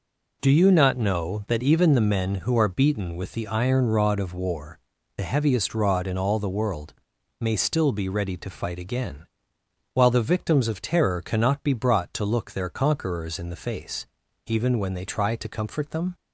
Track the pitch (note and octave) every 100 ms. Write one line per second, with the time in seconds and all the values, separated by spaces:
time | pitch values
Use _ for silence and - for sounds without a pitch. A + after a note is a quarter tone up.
0 | _ _ _ _ C3+ D3 F#3+ F3 C#3 B2+
1 | G#2 F2+ E2+ G#2 G2+ A#2 B2+ D#3+ F3 C3+
2 | G#2 G2+ F#2 G2 A#2+ A#2+ G#2+ F2+ C#3+ C3
3 | F2+ E2+ F#2 A#2+ G#2+ A2 B2+ C3 B2 A2
4 | G#2 G2+ F#2 F2+ F#2 D#2+ D2+ - _ _
5 | _ - - C#3 D3 B2 - A2 G#2 F#2
6 | F#2 F#2 F#2+ G#2+ G2+ G2 G#2+ D#2+ D2 _
7 | _ _ _ _ A2+ G#2+ - D#3+ D#3 G#2
8 | F#2+ G2+ G2 F2+ F#2+ - F2+ F2 F2+ A#2+
9 | A2 D2 - _ _ _ _ _ _ -
10 | B2+ B2 A2 C3+ - D3 A2+ G#2 - E3+
11 | A2 F2+ - A2 A#2 C#3+ - B2 B2+ G#2
12 | F2+ - G#2 A#2 - G2 F2+ - C#3 D3
13 | F#2+ E2+ E2 E2 E2+ F2 - F#2 D#2 -
14 | - _ _ _ - A2+ B2 A#2+ F#2+ F#2
15 | F#2 - G#2 A#2 - - G#2+ - E3 D#3+
16 | F3+ F3+ _